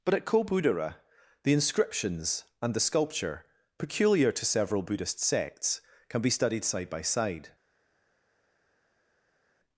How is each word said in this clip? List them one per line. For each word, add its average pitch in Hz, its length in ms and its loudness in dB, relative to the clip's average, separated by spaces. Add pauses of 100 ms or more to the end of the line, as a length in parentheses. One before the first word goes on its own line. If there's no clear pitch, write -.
But 180 80 2
at - 120 -2
Kobudera 151 680 2 (480)
the 139 100 4
inscriptions 98 920 0 (160)
and 120 120 -2
the 110 60 0
sculpture 147 680 -2 (340)
peculiar 160 520 4
to - 140 -6
several 101 380 2
Buddhist 92 380 -4
sects - 640 -2 (280)
can 120 120 -2
be 123 80 2
studied 113 340 0
side 92 260 -4
by 80 120 -6
side. 92 480 -2 (2250)